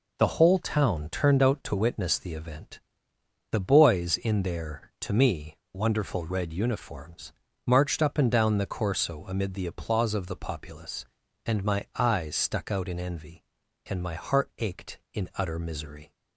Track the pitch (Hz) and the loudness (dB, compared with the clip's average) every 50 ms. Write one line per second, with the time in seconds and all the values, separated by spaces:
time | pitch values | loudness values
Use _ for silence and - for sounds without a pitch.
0 | _ _ _ _ 113 98 - - 160 170 190 185 - - - 151 143 117 90 76 | _ _ _ _ 2 2 6 6 6 6 6 4 0 -2 2 2 2 2 2 0
1 | 76 76 - - - 143 139 131 135 131 143 - _ - 110 95 107 120 - - | -4 -6 -4 2 4 4 6 6 6 4 2 0 _ -4 -2 0 0 0 0 0
2 | 101 - - - - 90 80 80 80 80 78 78 - _ - - _ _ _ _ | -2 -2 -2 -4 -4 -8 -8 -6 -8 -8 -10 -10 -12 _ -20 -20 _ _ _ _
3 | _ _ _ _ _ _ _ _ _ _ - 104 92 - 131 151 156 127 101 90 | _ _ _ _ _ _ _ _ _ _ -2 -2 2 6 8 8 8 8 6 2
4 | 87 87 - - - 117 107 101 92 92 85 82 80 78 73 - - _ _ _ | 0 -2 -4 -2 0 0 0 2 2 0 -2 -2 -4 -6 -8 -10 -14 _ _ _
5 | - - 101 110 135 123 92 76 73 78 - _ _ _ - 95 107 113 107 107 | -4 0 4 4 4 4 2 0 -6 -12 -14 _ _ _ -4 0 0 2 2 0
6 | 98 - - 92 82 82 90 92 90 82 82 87 110 123 113 - - - 82 69 | -2 -2 -2 -4 -2 -2 -2 -2 -2 -2 -2 -2 -2 -2 -2 -4 -8 -12 -12 -12
7 | 69 80 85 - - - _ _ _ _ _ _ _ - 123 135 147 143 - - | -12 -14 -16 -18 -18 -20 _ _ _ _ _ _ _ 4 4 4 4 2 0 0
8 | 156 143 - - 135 117 113 117 110 110 107 101 101 - - - 113 101 92 - | 0 0 2 2 2 4 4 4 4 4 4 2 0 -2 -2 -2 -2 -2 0 -2
9 | - - 80 78 82 95 95 95 98 98 95 101 90 85 - - - - 113 110 | -4 -6 -6 -10 -8 -4 -2 -2 -2 -2 -2 -4 -4 -4 -6 -8 -2 0 2 2
10 | 117 110 104 104 90 87 92 - - - 85 80 - - 82 82 82 - - - | 2 0 0 -4 -4 -4 -8 -6 -6 -6 -6 -8 -8 -12 -14 -12 -12 -12 -12 -12
11 | - _ _ _ _ _ _ _ _ - 110 104 95 104 101 101 - _ _ - | -14 _ _ _ _ _ _ _ _ -2 -2 0 0 0 0 0 -2 _ _ 0
12 | 123 120 110 92 82 78 - - - - - 101 - - 104 98 90 92 87 87 | 0 2 0 0 -2 -4 -4 -4 -4 -2 -4 -6 -4 -4 -4 -4 -2 -4 -4 -4
13 | 90 90 90 80 78 87 85 - _ _ _ _ _ _ _ _ _ - 101 90 | -4 -4 -6 -8 -10 -14 -20 -20 _ _ _ _ _ _ _ _ _ -6 -6 -4
14 | 87 87 82 - - - - 139 - _ _ - 117 98 - - - - - _ | -4 -4 -6 -8 -4 0 0 0 0 _ _ -6 -6 -6 -6 -8 -14 -18 -18 _
15 | _ _ _ 107 92 - _ - 95 82 80 85 82 82 80 76 76 73 76 73 | _ _ _ -6 -6 -4 _ -4 -4 -2 -2 -4 -4 -4 -6 -8 -8 -10 -14 -16
16 | 76 - _ _ _ _ _ | -18 -20 _ _ _ _ _